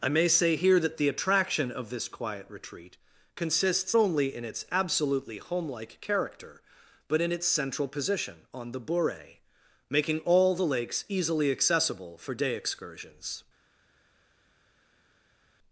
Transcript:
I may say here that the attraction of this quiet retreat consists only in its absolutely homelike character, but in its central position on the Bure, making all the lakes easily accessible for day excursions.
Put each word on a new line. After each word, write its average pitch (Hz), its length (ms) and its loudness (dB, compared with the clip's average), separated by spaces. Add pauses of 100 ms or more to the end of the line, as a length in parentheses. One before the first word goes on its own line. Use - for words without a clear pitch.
I 131 60 0
may 156 180 4
say 170 280 4
here 185 240 6
that 160 180 0
the 143 120 4
attraction 170 600 0
of 117 200 -6
this 120 160 -6
quiet 104 420 -8
retreat 90 480 -14 (380)
consists 175 600 0
only 156 380 4
in 120 100 -6
its 110 260 -8
absolutely 139 680 0
homelike 139 640 -6
character, 113 580 -4 (480)
but 156 140 2
in 170 100 0
its 170 140 -4
central 139 420 -2
position 131 540 -4 (100)
on 120 200 -8
the 127 80 -6
Bure, 117 580 -2 (500)
making 151 320 0
all 185 340 6
the 175 120 0
lakes 123 420 -2
easily 160 420 2
accessible 101 680 0
for - 160 -6
day 123 220 -2
excursions. - 880 -10 (2250)